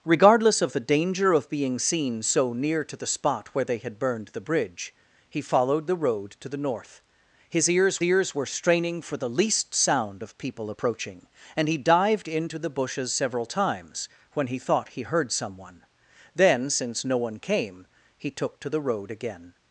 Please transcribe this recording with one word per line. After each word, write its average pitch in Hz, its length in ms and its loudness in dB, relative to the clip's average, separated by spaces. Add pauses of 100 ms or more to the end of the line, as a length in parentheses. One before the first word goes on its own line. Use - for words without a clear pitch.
Regardless 208 600 8
of 147 100 -2
the 143 60 0
danger 175 520 2
of 156 180 2
being 135 280 -2
seen 123 460 -2
so 127 300 2
near 151 300 -2
to 135 140 -12
the - 80 -10
spot 120 440 -2
where 131 160 -2
they 120 120 -2
had 107 220 -10
burned 117 300 -2
the 113 120 -10
bridge, 104 540 -4 (340)
he 151 120 -6
followed 143 440 2
the 180 100 0
road 113 440 -2
to 135 100 -12
the 139 80 -8
north. 139 440 -6 (460)
His 170 220 0
ears 185 320 2
ears 180 320 2
were 139 120 -2
straining 170 540 0
for - 160 -8
the 123 140 -4
least 196 460 0
sound 110 480 0
of - 140 -16
people 113 340 -8
approaching, 107 580 -4 (260)
and 156 140 0
he 160 100 0
dived 175 520 4
into 160 280 -4
the 156 120 -4
bushes 131 420 -4
several 120 340 -2
times 110 600 -4 (240)
when 143 160 -2
he 127 100 -4
thought 131 320 0
he 131 120 -10
heard 131 320 -2
someone. 92 480 -10 (520)
Then, 143 360 4
since 123 340 -4
no 131 140 0
one 113 180 -2
came, 101 500 -4 (300)
he 147 140 -8
took - 320 -6
to 139 80 -6
the 156 100 -2
road 113 320 -2
again. 104 400 -10 (200)